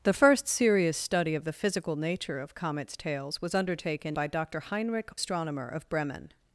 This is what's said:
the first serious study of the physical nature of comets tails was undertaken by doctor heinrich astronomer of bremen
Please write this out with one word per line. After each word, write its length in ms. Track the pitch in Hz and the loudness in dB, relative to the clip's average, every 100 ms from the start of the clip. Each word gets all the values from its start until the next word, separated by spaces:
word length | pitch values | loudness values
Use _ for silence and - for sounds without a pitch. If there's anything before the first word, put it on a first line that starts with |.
the 100 | 202 | 2
first 340 | 190 285 277 - | 8 8 8 2
serious 500 | - 240 202 170 156 | 2 4 6 4 0
study 380 | - 185 160 | 0 0 2
of 80 | 156 | -2
the 100 | 156 | -4
physical 420 | - 208 185 170 | -2 -2 0 -2
nature 440 | 151 160 185 - 139 | -2 -2 -4 -6 -6
of 160 | 139 | -8
comets 420 | - 165 147 135 - | -6 -4 -4 -8 -8
tails 420 | 165 143 139 - | -6 -6 -6 -6
was 140 | 175 | -2
undertaken 640 | 190 185 170 170 151 160 | 0 0 -2 -2 -4 -4
by 160 | 151 147 | -2 -2
doctor 340 | 160 160 160 | -2 -4 -6
heinrich 480 | - 208 233 226 - | -4 -4 -2 -2 -4
astronomer 520 | - - 180 160 143 123 | -8 -4 -2 -2 -4 -6
of 220 | 151 - | -8 -4
bremen 460 | 156 147 131 139 _ _ | -2 -2 -6 -14 _ _